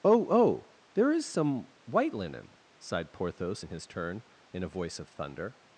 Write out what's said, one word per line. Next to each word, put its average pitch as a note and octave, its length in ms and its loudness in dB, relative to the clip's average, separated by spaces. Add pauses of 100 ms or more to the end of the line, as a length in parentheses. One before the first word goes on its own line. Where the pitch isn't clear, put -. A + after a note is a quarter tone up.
"Oh, G#3+ 280 6
oh! F3 380 4 (240)
there B3+ 180 4
is D#4+ 140 0
some C#3+ 440 -2 (140)
white A#3+ 300 0
linen!" C#2+ 420 -8 (220)
sighed E2+ 340 -4
Porthos, F2 520 -6
in D#2+ 80 -14
his E2 180 -12
turn, F2+ 380 -8 (280)
in F2+ 120 -6
a E2+ 40 -6
voice F2 320 -6
of D2+ 80 -14
thunder. D2+ 500 -10 (200)